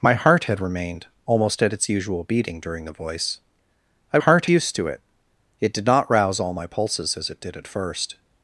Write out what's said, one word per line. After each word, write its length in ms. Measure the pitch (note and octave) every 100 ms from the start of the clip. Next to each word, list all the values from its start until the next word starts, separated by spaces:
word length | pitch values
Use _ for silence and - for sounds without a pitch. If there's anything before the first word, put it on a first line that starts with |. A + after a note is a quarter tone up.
My 140 | B2
heart 300 | A#2 - E3+
had 140 | - G2
remained 480 | F#2 F2+ F2 E2+ - _
almost 360 | - A2+ G#2+ -
at 120 | G#2+
its 140 | G2+ -
usual 360 | G2+ F#2+ F2+
beating 360 | E2 A#2 A2+ E2
during 260 | E2 E2
the 60 | D#2+
voice. 480 | D#2 D#2+ E2 - - _ _ _ _ _ _ _
I 80 | D3+
heart 300 | D#3 E3+ -
used 260 | E3+ - -
to 100 | E2
it; 160 | B1+ _ _ _ _ _ _
it 120 | G#2
did 120 | G#2+
not 240 | G#2 C3 -
rouse 300 | A2+ G2 F#2+
all 140 | F2+
my 140 | F2+ E2+
pulses 500 | - G#2+ - D#2 -
as 140 | D#2+
it 100 | -
did 160 | F#2 E2
at 100 | -
first. 500 | G2+ F#2 E2 - - _ _